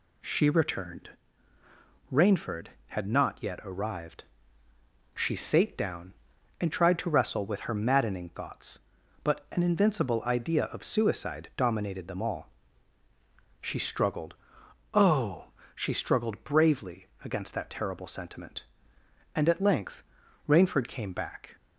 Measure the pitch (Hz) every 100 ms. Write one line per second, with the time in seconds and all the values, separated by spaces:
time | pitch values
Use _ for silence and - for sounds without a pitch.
0 | _ _ - - 147 160 156 - 87 87
1 | - - _ _ _ _ _ - _ _
2 | _ 131 196 180 - 85 - - _ -
3 | 101 127 123 - 104 90 104 92 107 92
4 | 82 - - _ _ _ - _ _ _
5 | _ - - 104 - 151 214 - 101 87
6 | 90 - _ _ _ _ 165 - 175 180
7 | 170 147 113 110 101 104 - 107 110 139
8 | 117 92 87 - 82 - - - _ _
9 | _ _ - - _ - 175 170 208 -
10 | 131 117 120 123 120 160 110 110 - -
11 | 220 - - 76 80 - 127 110 101 95
12 | 87 90 110 85 - _ _ _ _ _
13 | _ _ _ _ _ _ - - - -
14 | 101 90 80 - _ - - _ _ 208
15 | 196 147 110 87 - _ - - - 120
16 | - 131 117 101 - 147 160 127 98 85
17 | _ _ 120 107 98 - - - 101 90
18 | 92 - 90 - 82 - - _ _ _
19 | _ _ _ - 151 165 196 139 95 -
20 | _ _ _ _ - 151 185 147 117 -
21 | 101 90 82 - - - _